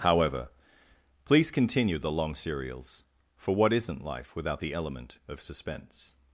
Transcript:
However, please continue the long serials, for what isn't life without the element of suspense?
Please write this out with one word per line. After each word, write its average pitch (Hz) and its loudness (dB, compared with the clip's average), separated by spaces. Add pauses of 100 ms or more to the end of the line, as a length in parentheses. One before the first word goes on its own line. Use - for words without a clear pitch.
However, 78 4 (760)
please 156 6
continue 113 2
the 78 -2
long 78 -2
serials, 65 -8 (320)
for - -2
what 107 6
isn't 90 -2
life 67 -10
without 76 -4
the 78 -4
element 71 -6 (100)
of 71 -12
suspense? - -10 (180)